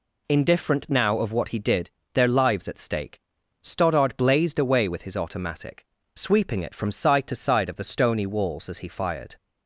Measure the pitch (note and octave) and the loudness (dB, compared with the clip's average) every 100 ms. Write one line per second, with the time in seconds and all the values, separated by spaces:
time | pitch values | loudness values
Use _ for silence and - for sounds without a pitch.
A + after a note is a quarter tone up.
0 | _ _ - D3 C#3 E3+ - C#3+ - C3 | _ _ 0 2 4 2 2 -2 2 2
1 | G#2+ G#2+ G#2+ A2+ G#2+ A2+ G#2 F#2+ F2 _ | 2 0 0 -2 -2 -2 0 0 -2 _
2 | _ - B2 B2+ C3 G2 F2+ - - D#2 | _ 0 2 4 2 0 -4 -8 -6 -6
3 | C#2+ - _ _ _ _ - - E3+ D#3 | -6 -16 _ _ _ _ -8 2 4 4
4 | C3+ - B2+ C#3+ E3+ - B2+ C3 G2+ E2+ | 2 2 2 4 2 0 2 2 2 -4
5 | G2 F#2+ E2+ F#2 F2 E2 - - _ _ | -6 -6 -4 -6 -6 -8 -14 -16 _ _
6 | _ - - G#3+ G3 G2+ E2 - G#2 - | _ -8 2 2 2 -4 -4 -4 -4 0
7 | D#3 C#3+ - C3 - A#2+ F#2 - G2+ - | 2 2 0 -4 2 2 0 -4 -6 2
8 | B2 A2+ G2 G#2 F#2 D#2 - F2 F2+ - | 2 2 0 0 -2 -2 -6 -6 -10 -6
9 | F#2 D2+ A#1 - _ _ | -4 -4 -10 -18 _ _